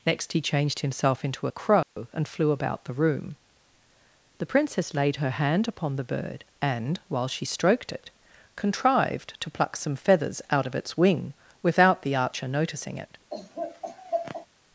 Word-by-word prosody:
Next 165 0 0
he 165 - +2
changed 145 -1 +1
himself 135 -2 0
into 135 -2 -3
a - - -1
crow, 165 - +1
and 155 -2 -2
flew 155 -2 +1
about 145 - -2
the 130 - -7
room. 160 +4 0 1.0
The - - -4
princess 265 - +1
laid 140 0 +2
her 140 -3 -1
hand 155 - +1
upon 155 -11 -4
the 140 - -4
bird, - - -6 0.2
and, 140 +4 -1
while 125 -3 -1
she 130 - -4
stroked 200 +9 +2
it, 470 -2 -10 0.5
contrived 245 +5 +1
to - - -5
pluck - - -1
some 150 -3 -3
feathers 170 +2 +3
out 135 -3 +3
of 130 - -8
its - - -5
wing 170 -4 +4 0.3
without 180 +1 +6
the 140 0 -1
archer 130 0 -1
noticing 150 +5 -3
it. - - -13
150 Hz, 160 wpm, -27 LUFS, 135-180 Hz, 1.0 s, without